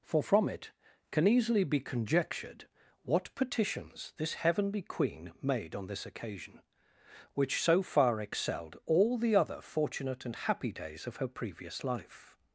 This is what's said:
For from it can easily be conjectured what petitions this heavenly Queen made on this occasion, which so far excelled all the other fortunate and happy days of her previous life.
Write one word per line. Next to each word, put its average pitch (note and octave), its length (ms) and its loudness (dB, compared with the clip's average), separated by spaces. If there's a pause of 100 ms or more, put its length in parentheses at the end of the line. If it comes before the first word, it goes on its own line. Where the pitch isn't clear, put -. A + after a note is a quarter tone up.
For D3+ 220 0
from F#3+ 280 4
it - 220 -8 (400)
can D#3 160 4
easily A3+ 380 4
be C#3+ 160 0
conjectured - 880 -2 (340)
what - 320 0
petitions - 800 -4
this - 180 -4
heavenly G3 480 0
Queen E2+ 580 -4
made A#2 340 0
on G2 120 -4
this G2+ 180 -6
occasion, G2+ 560 -10 (720)
which - 280 0
so F3+ 220 6
far B2 380 4
excelled E2 640 -6
all G#3+ 320 4
the A3 180 2
other D3+ 260 2
fortunate C3+ 640 -4
and A#2 100 -4
happy - 360 -2
days D#2+ 340 -10
of - 120 -8
her C3 100 -2
previous - 560 -8
life. - 520 -8 (180)